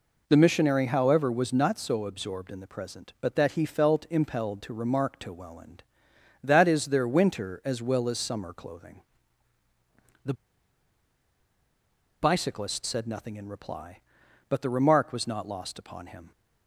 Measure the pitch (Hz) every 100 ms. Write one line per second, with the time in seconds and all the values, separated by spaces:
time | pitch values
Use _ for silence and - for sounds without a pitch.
0 | _ _ _ 147 165 - 151 135 131 139
1 | 131 156 139 117 123 127 151 220 - 113
2 | 101 95 104 92 90 98 95 - 92 92
3 | - _ 127 - 143 - 156 - 151 156
4 | - 165 151 123 110 101 - 110 117 135
5 | 135 - 110 85 87 82 80 87 _ _
6 | _ _ _ _ 135 151 175 156 143 135
7 | 120 147 196 - 95 90 135 120 117 127
8 | 120 117 - 113 87 - 101 85 87 90
9 | _ _ _ _ _ _ _ _ _ _
10 | _ _ 131 135 _ _ _ _ _ _
11 | _ _ _ _ _ _ _ _ _ _
12 | _ _ 156 - - - 101 - - 117
13 | 113 110 - 104 101 101 - 80 82 92
14 | _ _ _ _ _ 135 135 127 139 151
15 | - 120 117 107 98 98 90 - - 92
16 | 87 90 85 _ _ _